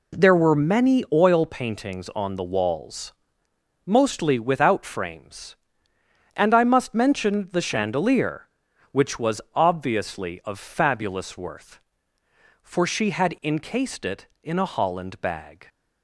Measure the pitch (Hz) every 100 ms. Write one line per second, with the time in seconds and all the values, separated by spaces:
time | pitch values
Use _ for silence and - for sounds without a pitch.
0 | _ 170 190 180 160 147 151 214 254 262
1 | - 156 185 170 160 - 120 104 104 92
2 | 92 107 98 95 90 92 90 80 62 -
3 | - _ _ _ _ _ _ _ - 233
4 | 277 - 156 127 113 135 147 196 - -
5 | 90 80 64 - - - _ _ _ _
6 | _ _ _ - 208 226 240 254 - 214
7 | 262 277 214 202 185 175 - 120 107 131
8 | 208 254 104 71 _ _ _ _ _ 131
9 | 139 - 113 110 - - 165 170 139 110
10 | 95 - 90 87 - 95 - - 156 117
11 | 104 92 - - 87 73 - - _ _
12 | _ _ _ _ _ _ _ - 175 -
13 | 214 151 180 - 151 151 - 247 269 -
14 | 92 98 - _ 147 175 190 - 98 90
15 | 92 - 92 80 76 78 - _ _ _